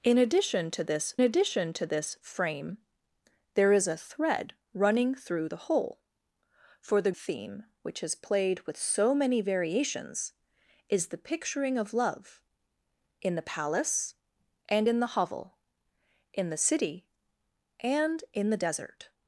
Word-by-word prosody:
In 240 0 +6
addition 250 - +3
to - - -2
this 150 -2 -1
addition 250 - +3
to 170 - -3
this 150 -1 -3
"frame," 175 +2 -4 0.8
there 200 0 +7
is 200 -2 +6
a 160 -1 -1
thread 310 - -2 0.2
running 230 +6 +3
through 170 - -4
the - - -11
whole; - - 0 0.8
for 205 -1 +2
the 200 - +2
theme 215 +4 -8 0.2
which - - -8
is 165 -1 -1
played 190 -2 0
with 155 - -9
so 225 +7 +3
many 255 -5 +3
variations 195 - -1 0.6
is 190 -4 +2
the 170 - -9
picturing 275 - -2
of 215 +1 -4
love 240 0 -2 0.8
in 185 -3 0
the 160 - -3
palace 155 - 0 0.5
and 215 +2 +4
in 235 0 +4
the 240 - +2
hovel, 245 - -3 0.7
in 190 -3 -2
the 155 - -5
city 315 - +2 0.7
and 305 +6 +1
in 205 +1 0
the 220 - +2
desert. 170 -5 -4
205 Hz, 140 wpm, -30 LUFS, 170-250 Hz, 0.8 s, there